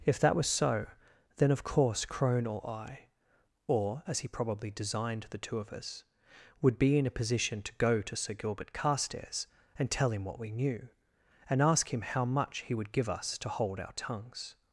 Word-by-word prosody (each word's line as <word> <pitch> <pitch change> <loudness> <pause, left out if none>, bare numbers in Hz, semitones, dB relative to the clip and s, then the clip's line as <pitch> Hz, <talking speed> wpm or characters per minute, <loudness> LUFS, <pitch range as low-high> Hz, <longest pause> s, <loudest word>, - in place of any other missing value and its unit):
If - - +4
that - - +6
was - - +2
so, - - +3 0.5
then, 140 -1 +6
of 135 - +1
course, 125 -8 +3
Crone 125 -3 +1
or 105 -3 -6
I, 115 +4 -9 0.6
or 105 +9 +1
as 160 - 0
he - - -6
probably 110 -3 -4
designed 105 +1 -3
the 105 - -8
two 115 +2 -5
of 105 - -10
us, - - -9 0.6
would 130 -5 +5
be 140 +2 +6
in 135 - +3
a - - 0
position 115 -3 0
to 100 - -7
go 115 -2 +4
to 115 +4 -8
Sir 110 - -1
Gilbert 105 -1 -6
Carstairs 145 -2 -1 0.3
and 130 -5 0
tell 130 +1 +3
him 100 -3 -4
what 95 - -8
we 110 -2 -7
knew, 125 +1 -2 0.6
and 135 +1 +4
ask 155 -1 +5
him 120 -4 -1
how 125 +5 0
much 140 +3 0
he 125 - -4
would 110 -1 -5
give 125 -4 +1
us - - -3
to - - -6
hold 95 0 -2
our 95 - -8
tongues. 120 0 -7
115 Hz, 200 wpm, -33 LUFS, 105-130 Hz, 0.6 s, that